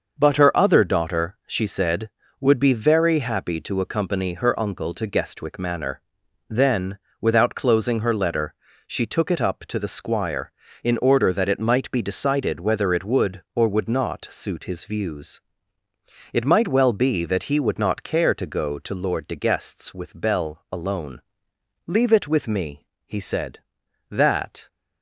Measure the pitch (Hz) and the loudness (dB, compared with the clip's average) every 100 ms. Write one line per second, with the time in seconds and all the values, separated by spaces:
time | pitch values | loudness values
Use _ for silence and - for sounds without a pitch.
0 | _ - 147 143 143 147 185 160 90 90 | _ 2 2 6 6 6 4 4 4 0
1 | 80 85 85 - _ - 107 - 87 87 | 0 -2 -2 -8 _ -4 -2 0 0 0
2 | 110 _ _ _ 135 135 135 117 127 160 | -4 _ _ _ 2 4 4 2 4 4
3 | 165 160 123 110 - 82 - 95 92 110 | 2 0 -2 -4 -2 -6 -2 -2 -2 -4
4 | 95 95 92 87 120 - 107 98 82 85 | -2 -2 -2 0 -2 0 -4 -4 -6 -4
5 | 90 95 85 - 78 - 90 87 69 69 | -2 -2 -2 -6 -8 -6 -4 -4 -6 -8
6 | _ _ _ _ _ 110 135 107 92 95 | _ _ _ _ _ 0 2 0 -4 -8
7 | _ _ 110 113 117 - 131 113 110 113 | _ _ 2 4 2 0 2 2 2 0
8 | 117 110 92 76 76 _ _ _ _ - | 0 0 0 -2 -4 _ _ _ _ -4
9 | 113 - 160 175 110 - - 113 101 - | -2 0 0 0 0 -2 -8 -6 0 -2
10 | - 113 90 69 - _ _ - 120 120 | 0 -2 -2 -4 -8 _ _ -4 -2 2
11 | 131 135 101 90 92 - 110 127 - 123 | 4 4 4 2 0 0 2 0 0 -4
12 | 98 - 139 143 104 76 95 107 98 87 | -2 -2 0 0 -2 -2 -2 0 2 0
13 | 92 127 101 92 _ - 113 104 104 127 | 2 0 0 -4 _ 0 2 2 0 -2
14 | 104 - - - - 87 - 87 - 107 | -2 -4 -6 -4 -4 -4 -6 -6 -4 -4
15 | 95 73 73 - _ _ _ _ _ _ | -4 -6 -8 -10 _ _ _ _ _ _
16 | _ - - 113 120 185 214 131 131 101 | _ -20 -4 -2 2 2 4 4 2 2
17 | 135 95 82 92 - 147 120 95 104 - | 0 0 0 -2 0 0 0 0 -2 -2
18 | _ 160 160 101 85 87 73 73 - 95 | _ 0 0 0 -4 -2 -2 -4 -6 -4
19 | 92 87 78 82 113 92 - - - 92 | -2 -4 -4 -4 -2 -2 -4 -6 -8 -8
20 | 87 90 110 98 80 76 _ 90 87 98 | -12 -4 0 0 -2 -8 _ -6 -4 -4
21 | 73 62 _ _ _ _ _ _ - 190 | -6 -12 _ _ _ _ _ _ -2 0
22 | 240 214 143 151 - 104 78 71 _ _ | 4 2 2 -2 0 -2 -4 -8 _ _
23 | _ 107 - 92 71 - _ _ _ _ | _ -4 -2 -2 -4 -12 _ _ _ _
24 | _ 104 143 90 - - - _ _ _ | _ 0 0 0 -6 -14 -20 _ _ _